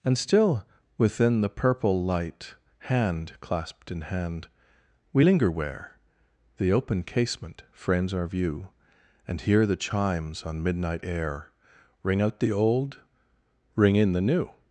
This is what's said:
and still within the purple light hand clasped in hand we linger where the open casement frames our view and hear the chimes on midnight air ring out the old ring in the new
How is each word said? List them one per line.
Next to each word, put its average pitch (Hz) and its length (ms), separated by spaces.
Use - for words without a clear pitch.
and 131 140
still 196 480
within 117 440
the 101 80
purple 104 540
light 87 520
hand 92 560
clasped - 500
in 85 100
hand 85 460
we 135 100
linger 151 300
where 73 480
the 92 140
open 101 320
casement - 600
frames 92 400
our 90 140
view 90 420
and 87 140
hear 107 260
the 98 100
chimes 87 680
on 80 200
midnight 87 400
air 80 480
ring 98 180
out 107 180
the 110 140
old 117 460
ring 101 220
in 104 160
the 90 80
new 135 300